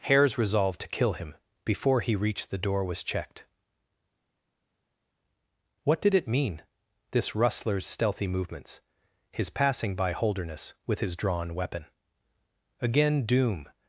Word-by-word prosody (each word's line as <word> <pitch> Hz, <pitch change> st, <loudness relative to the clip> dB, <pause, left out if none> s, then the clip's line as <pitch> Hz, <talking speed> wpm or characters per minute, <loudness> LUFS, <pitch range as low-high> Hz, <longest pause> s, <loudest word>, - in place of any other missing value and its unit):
Hare's 140 Hz, -2 st, +6 dB
resolve 100 Hz, -5 st, +2 dB
to -, -, -4 dB
kill -, -, +1 dB
him 75 Hz, -3 st, -10 dB, 0.3 s
before 135 Hz, -2 st, +2 dB
he 115 Hz, -2 st, 0 dB
reached 105 Hz, +1 st, -1 dB
the 95 Hz, -, -4 dB
door 100 Hz, 0 st, -1 dB
was 90 Hz, -2 st, -2 dB
checked. -, -, -4 dB, 2.4 s
What 155 Hz, +3 st, +3 dB
did 205 Hz, -1 st, +4 dB
it 190 Hz, -8 st, +4 dB
mean, 115 Hz, -, -1 dB, 0.5 s
this -, -, +2 dB
rustler's 110 Hz, -4 st, +2 dB
stealthy 100 Hz, -2 st, +1 dB
movements, 95 Hz, -1 st, -4 dB, 0.5 s
his -, -, +1 dB
passing 125 Hz, -8 st, +2 dB
by 90 Hz, -1 st, 0 dB
Holderness 90 Hz, -6 st, -2 dB
with -, -, -1 dB
his 85 Hz, -, -2 dB
drawn 85 Hz, -3 st, -2 dB
weapon! 85 Hz, -3 st, -5 dB, 1.0 s
Again 145 Hz, +3 st, +3 dB
doom 115 Hz, -, +1 dB
105 Hz, 130 wpm, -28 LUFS, 90-125 Hz, 2.4 s, Hare's